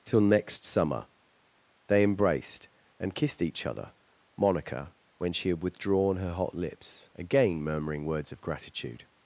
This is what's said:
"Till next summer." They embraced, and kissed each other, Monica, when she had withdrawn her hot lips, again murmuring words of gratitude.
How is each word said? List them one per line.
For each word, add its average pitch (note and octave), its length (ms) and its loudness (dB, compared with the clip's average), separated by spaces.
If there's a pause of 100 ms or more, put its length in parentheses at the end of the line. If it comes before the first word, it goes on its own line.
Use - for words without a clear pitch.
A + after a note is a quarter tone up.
"Till A2+ 160 4
next G#2 440 4
summer." D2 420 0 (800)
They G2+ 160 6
embraced, F#2+ 680 2 (300)
and F#2 160 -4
kissed - 260 -2
each D#2+ 240 -2
other, A1 280 -8 (440)
Monica, E2 560 0 (240)
when F2 160 -2
she - 160 -2
had E2+ 120 0
withdrawn F#2+ 560 0
her F2+ 160 -4
hot F2+ 220 -4
lips, - 600 -8
again F2+ 480 2
murmuring D2+ 420 -2
words D#2 260 -4
of - 100 -14
gratitude. - 640 -8 (200)